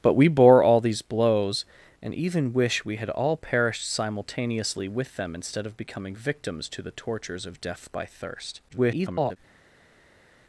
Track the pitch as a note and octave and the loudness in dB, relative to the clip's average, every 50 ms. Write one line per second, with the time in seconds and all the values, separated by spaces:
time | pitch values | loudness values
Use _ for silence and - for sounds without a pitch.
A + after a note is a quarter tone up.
0 | - A#2 E2 A#2 C#3+ E3+ D#3 C3+ B2 B2 B2+ B2 - A2+ A#2 A#2 A2+ A#2 G#2+ G#2 | 4 4 6 6 6 6 8 8 10 10 10 10 8 6 6 4 4 0 -2 -2
1 | - _ - A2 A#2 A#2 A2 G#2 G2+ G2 G2+ - - _ - - - - _ _ | -6 _ 0 2 2 4 4 2 0 -2 -4 -6 -8 _ -20 -20 -20 -20 _ _
2 | - A#2 - - D#3+ F#3 F3 E3+ C#3 B2 A#2 B2+ B2 A#2 - - - - G#2+ G#2+ | -12 -10 -8 -6 -6 -4 -2 -2 -2 0 2 0 2 2 0 -4 -4 -6 -8 -6
3 | A2+ G2 - - B2 D3 D#3+ - - - - A#2+ A#2+ A#2 A2 - - - - - | -6 -6 -4 -2 -2 -2 -2 -4 -4 -2 0 2 2 0 -2 -6 -8 -8 -6 -4
4 | A2 G#2+ G#2+ G2+ G2+ - - - B2 A#2+ A#2 A2 A2+ - - F#2+ G2 G2 G2+ B2 | -4 -4 -4 -6 -8 -8 -8 -6 -4 -4 -4 -4 -4 -6 -6 -6 -8 -6 -4 -6
5 | C3 - - - G2 F2 D#2+ E2+ - - - G#2+ G#2 A2 G#2+ - G#2 - - G#2+ | -6 -6 -8 -8 -8 -8 -8 -10 -12 -8 -8 -8 -8 -8 -10 -12 -14 -12 -10 -10
6 | F#2+ F#2+ G2 G#2+ A#2 C#3+ C#3+ _ - G#2+ F2 D#2 C#2+ - - - - F#2 - - | -10 -10 -12 -8 -6 -6 -6 _ -8 -10 -8 -8 -10 -12 -12 -12 -14 -14 -14 -12
7 | - - A2+ - - - F2+ F2+ - F2 F2+ - - F2 F2 - - - - F2 | -8 -8 -8 -8 -8 -10 -12 -12 -12 -14 -14 -12 -10 -10 -10 -10 -14 -12 -10 -10
8 | F2 - - - G2 F2+ F2 - - - - - _ _ - - B2 A#2+ G#2 E2 | -10 -10 -12 -14 -12 -12 -12 -12 -14 -14 -16 -16 _ _ -2 0 0 2 2 0
9 | F#2 F#2 F2+ A#2 D3 A2+ F#2 _ - _ _ _ _ _ _ _ _ _ _ _ | -4 -4 -2 -2 -2 -2 -4 _ -18 _ _ _ _ _ _ _ _ _ _ _
10 | _ _ _ _ _ _ _ _ _ | _ _ _ _ _ _ _ _ _